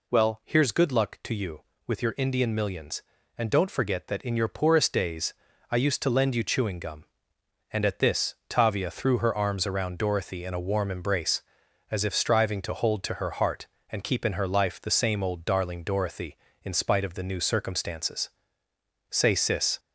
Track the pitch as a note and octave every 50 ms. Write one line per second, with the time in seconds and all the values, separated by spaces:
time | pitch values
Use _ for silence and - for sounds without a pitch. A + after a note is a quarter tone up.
0 | _ _ B2 A#2 A2 A2 G#2+ _ _ - - D#3 D3+ B2 - - - C#3 C3 A#2
1 | G#2+ - - _ - - A#2+ G#2 G2 F2 D#2 D2+ _ _ _ _ _ - A2+ -
2 | - A#2 - - C3+ C3+ B2+ B2+ B2 A#2 A2 A2 G#2+ G2+ F#2+ E2 D2+ D2 - -
3 | _ _ _ _ _ _ _ - A#2 A2 C#3+ D3 F#3 F#3+ - - A#2 F#2+ F#2+ F2+
4 | _ - G#2 F#2+ - B2 A#2 A2+ A#2 G#2+ _ - D3+ D#3+ E3 D3+ - - - A2
5 | F#2+ E2+ E2 D#2+ - - - _ _ _ _ _ _ _ B2 B2 C3 C#3+ - -
6 | - C3+ A#2+ C3 C3+ C3+ B2 A#2 A2 - - - A#2+ G#2 F#2 F2 E2+ E2 D#2 D#2
7 | - _ _ _ _ _ _ _ _ _ _ _ _ _ - G#2+ G#2 G2+ - _
8 | C3+ B2 F#2+ - - - - _ _ _ - B2+ A#2 A2 G2+ G2+ F#2 F2 - -
9 | - C3+ C3 G#2 G#2+ A#2 G#2+ G#2 G#2 G#2 G2 G2 - G#2 F#2+ G2 F#2 F#2 F2+ E2+
10 | G#2+ G#2 G#2 G2+ F#2 - F#2 F2 F2 F#2 F2+ F2+ F2+ F#2 G#2 G#2+ G2+ G2 F#2 F#2
11 | F2 G2+ G2 F2 E2 - - - _ _ _ _ _ _ _ _ _ _ A2 G2+
12 | G2+ G#2 - - - - A#2 A2 A2+ G#2 G#2+ G2 - - E2+ - - A2+ G#2+ G2+
13 | - - F#2 - F#2+ E2+ - - A2 F2 D2+ - - _ _ _ _ _ - G2+
14 | - - C3 A#2 - G#2+ F#2 G2+ G2 F#2 F#2+ G2+ G2 F#2 - - - G#2 - -
15 | - A2+ G#2+ G2+ F#2+ F#2 F2+ E2+ E2 - G2 F#2+ F#2 F2+ F2 F2 D#2+ - G2 G2
16 | F#2 E2+ - - F2 D2+ - _ _ _ _ _ _ G2 F2+ - - - G#2+ G2
17 | G2 F#2 F#2 G2 F#2 F#2 F#2+ F2+ - - - A2 - - F#2 - - F2+ E2 D#2+
18 | - - - - - - _ _ _ _ _ _ _ _ _ _ _ _ _ _
19 | _ _ - - - A#2 G2 - - - G2 D#2 - - - - _ _